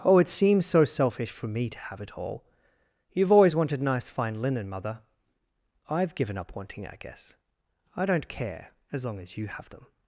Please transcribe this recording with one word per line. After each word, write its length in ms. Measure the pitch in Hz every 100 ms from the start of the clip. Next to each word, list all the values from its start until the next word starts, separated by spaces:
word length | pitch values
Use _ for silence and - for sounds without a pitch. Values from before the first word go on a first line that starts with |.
'Oh, 140 | 185 185
it 100 | 175
seems 380 | - 196 202
so 180 | - 170
selfish 460 | 147 - 131 - 117
for 180 | - 113
me 220 | 110 120
to 80 | -
have 240 | - 98
it 160 | 101 -
all. 260 | 90 104 _ _ _ _ _ _ _
You've 200 | 185 190
always 240 | 208 185
wanted 260 | 156 156 139
nice 280 | 139 127 -
fine 320 | - 113 110
linen, 260 | 127 127 98
mother.' 340 | 95 104 110 _ _ _ _ _ _ _ _ -
'I've 260 | 156 185
given 240 | - 107 98
up 160 | -
wanting, 320 | 101 95 - 101
I 100 | -
guess. 340 | - - - - _ _ _ _ _ -
I 80 |
don't 240 | 190 175 -
care 420 | - 110 82 - _ _
as 120 | 139
long 140 | 127 101
as 180 | 87 -
you 120 | 107
have 200 | - -
them. 160 | - - _